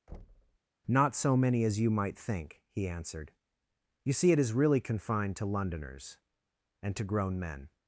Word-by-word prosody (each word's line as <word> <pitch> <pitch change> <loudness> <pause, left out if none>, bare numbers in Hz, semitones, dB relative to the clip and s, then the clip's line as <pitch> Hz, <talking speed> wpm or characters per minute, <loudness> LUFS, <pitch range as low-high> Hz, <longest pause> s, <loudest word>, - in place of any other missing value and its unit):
"'Not 135 +4 +4
so 135 -3 +3
many 125 -2 +3
as 110 -1 +1
you 115 0 +3
might 100 -3 0
think,' 90 -11 -7
he 100 -2 -4
answered. 80 -3 -9 0.7
'You 140 - +1
see 180 +6 +5
it 165 - +6
is 125 -6 +2
really 140 +1 +5
confined 105 -3 -3
to 105 - -4
Londoners, 85 -10 -6 0.6
and 100 0 -4
to 115 - -3
grown 95 -2 -2
men. 75 -6 -9
105 Hz, 160 wpm, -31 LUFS, 90-120 Hz, 0.7 s, it